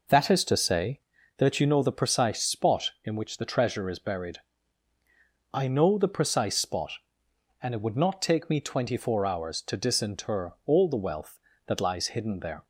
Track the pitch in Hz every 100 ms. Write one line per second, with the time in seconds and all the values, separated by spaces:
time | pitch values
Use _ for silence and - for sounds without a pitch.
0 | - 139 - 185 - 101 - 87 95 139
1 | _ _ _ - 135 - 143 147 131 -
2 | 135 - 120 104 - - 175 104 - _
3 | - 107 107 - 110 - 113 107 95 87
4 | - 95 87 82 _ _ _ _ _ _
5 | _ _ _ _ _ 131 131 131 170 208
6 | 190 190 147 - 101 - - 92 78 -
7 | _ _ _ _ _ _ 123 117 110 110
8 | 180 185 - 165 - 151 - 135 123 120
9 | - 110 98 87 80 - - 101 123 117
10 | 107 98 - 104 87 - - 160 185 123
11 | 92 76 - - _ _ - 104 92 90
12 | - 117 110 95 85 76